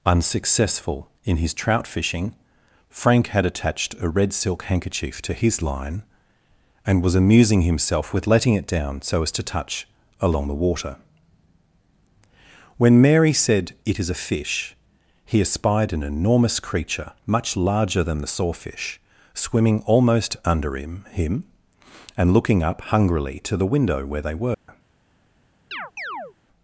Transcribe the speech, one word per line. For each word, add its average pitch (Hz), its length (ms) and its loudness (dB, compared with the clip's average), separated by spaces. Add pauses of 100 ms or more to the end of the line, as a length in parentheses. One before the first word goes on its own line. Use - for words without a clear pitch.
Unsuccessful - 1040 0 (160)
in 90 120 0
his 80 160 -2
trout - 320 -2
fishing, 87 480 -6 (560)
Frank 120 380 2
had 98 180 0
attached - 560 -4
a 90 80 -2
red 95 240 0
silk - 300 -4
handkerchief - 580 -4
to - 120 -6
his 113 280 0
line, 71 400 -6 (880)
and 95 160 2
was 90 100 2
amusing 101 480 6
himself 82 500 0
with 98 140 -4
letting 110 300 4
it 95 100 -4
down 71 380 -4
so 87 180 -2
as 78 100 -2
to - 120 -8
touch - 440 -8 (320)
along 78 280 0
the 71 80 -4
water. 80 400 -2 (1800)
When 120 240 8
Mary 156 320 6
said 98 400 0 (120)
"it 104 140 -2
is 87 100 -2
a - 140 -6
fish," - 520 -6 (480)
he - 160 0
espied 107 540 0
an 80 80 -2
enormous 101 580 2
creature, - 520 -6 (160)
much 110 280 -2
larger 98 480 0
than 78 180 -2
the 71 120 -10
sawfish, - 680 -8 (360)
swimming 113 500 2
almost 117 580 2
under 78 320 0
him 82 360 -12
him, 90 320 -2 (760)
and 92 160 4
looking 107 300 2
up - 260 -4
hungrily 82 520 0
to - 140 -6
the 95 140 0
window 101 340 0
where 71 200 -6
they 78 100 -6
were. 113 400 -8 (1900)